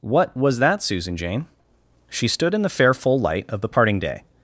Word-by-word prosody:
"What 150 +10 +1
was 135 0 +1
that, 150 +11 +3
Susan 90 - -3
Jane?" 90 - -5 0.6
She 120 - -2
stood 165 - +1
in 215 - 0
the 195 - -2
fair 130 0 +5
full 130 +1 +1
light - - -2
of 110 -3 -6
the 110 - -4
parting 110 -4 +3
day. - - -6
125 Hz, 215 wpm, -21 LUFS, 110-145 Hz, 0.6 s, fair